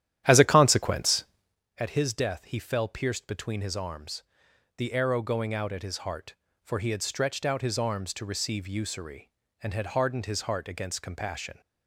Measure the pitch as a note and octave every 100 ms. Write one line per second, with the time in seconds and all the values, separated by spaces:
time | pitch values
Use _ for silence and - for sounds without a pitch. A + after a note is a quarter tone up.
0 | _ _ - B2+ - D3+ C#3 - - -
1 | - - - _ _ _ _ - A2+ D3
2 | C#3+ A2+ A#2 F2+ - A#2 - B2 A2 -
3 | B2+ A#2 - G#2 - G#2+ G2+ F#2+ F#2 D#2
4 | D2+ - _ _ _ _ _ - A#2+ B2+
5 | C3 A#2+ A2+ A2+ A2 A2 G#2 F#2+ F#2+ F2+
6 | G2 D#2+ - - _ _ - A2 A2+ G#2
7 | - - C3+ - D3 C3+ B2+ A2 A#2 G2+
8 | F#2 - G#2 G2+ - G#2 F#2 G2+ G#2+ -
9 | D#2 C2+ - _ _ _ G#2+ G2 G#2 C3
10 | C3 B2+ G#2+ G#2 - G2 F2 F2+ F#2 -
11 | - F2+ G#2 E2+ - - _ _